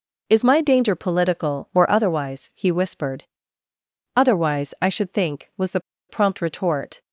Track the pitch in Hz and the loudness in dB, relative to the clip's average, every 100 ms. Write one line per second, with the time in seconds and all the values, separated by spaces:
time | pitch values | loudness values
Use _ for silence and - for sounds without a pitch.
0 | _ _ _ 220 247 294 294 254 233 180 | _ _ _ 2 4 2 4 2 2 -2
1 | 190 175 180 170 151 143 - 180 175 214 | -2 0 0 0 -4 -6 -2 0 2 2
2 | 208 160 139 135 - _ 185 170 185 - | 0 -2 -4 -10 -14 _ -2 0 -4 -4
3 | 135 135 _ _ _ _ _ _ _ _ | -6 -6 _ _ _ _ _ _ _ _
4 | _ - 262 185 160 147 143 - 190 - | _ 2 2 2 0 -2 -4 -2 -2 -2
5 | 196 - 170 143 - - 185 185 _ _ | -2 -2 -2 -4 -14 -6 -4 -4 _ _
6 | _ - 202 190 165 - 185 147 110 - | _ 0 0 0 -6 -2 -2 -2 -4 -14
7 | _ | _